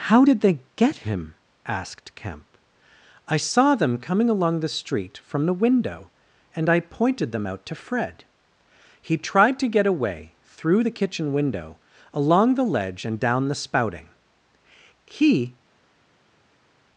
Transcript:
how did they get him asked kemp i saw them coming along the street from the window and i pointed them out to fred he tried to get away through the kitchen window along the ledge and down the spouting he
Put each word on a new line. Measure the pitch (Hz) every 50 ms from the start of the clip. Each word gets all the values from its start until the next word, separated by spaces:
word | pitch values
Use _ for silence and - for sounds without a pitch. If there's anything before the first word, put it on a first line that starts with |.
| -
how | - 214 247
did | 269 285 262 202
they | - 196 170 135 - _ _
get | - 220 277 311 -
him | - 107 104 92 82 76 76 _ _ _ _ _ _
asked | - 110 95 92 - - - _ - _
kemp | - - 98 76 73 - _ _ _ _ _ _ _ _ _ _ _ _ - _ _ _
i | - 160
saw | 151 - - - 247 262 285 285
them | 220 175 127 120 123
coming | - - 180 202 233 233
along | 220 196 175 165 165 165
the | 160 156
street | - - - - 147 107 92 - -
from | - _ _ - 143 147
the | 175
window | 185 180 220 247 262 247 170 104 87 82 87 _ _ _ _ _ _ _ _ _ _
and | 170 156 175
i | 165 170
pointed | 170 _ - - 220 262 262 269 160 120
them | 117 110 104
out | 98 95 95 _
to | - 160
fred | - - - 247 247 170 90 80 - - _ _ _ _ _ _ _ _ _ _ _ _ _ _ _
he | _ - 139
tried | 117 - - - 196 202 247 269 -
to | 269
get | 233 208 208 196
away | 202 185 151 123 104 87 78 78 82 _ _ _
through | _ _ - - 160 180 220 240
the | 233 226
kitchen | - 202 185 - - 160 147 139
window | 143 147 139 110 90 80 80 82 _ _ _ _ _ - _ -
along | 151 143 151 170 185 220 247 262
the | 262 262
ledge | 226 147 110 98 95 92 95 -
and | 113 110 107
down | 127 117 120 131 135 139
the | 143
spouting | - - - - 131 120 104 87 82 80 - _ _ _ _ _ _ _ _ _ _ _ _ _ - - _ _ _ _
he | _ - - 302 311 226 139 120 123 123 _ _ _ _ _ _ _ _ _ _ _ _ _ _ _ _ _ _ _ _ _ _ _ _ _ _ _ _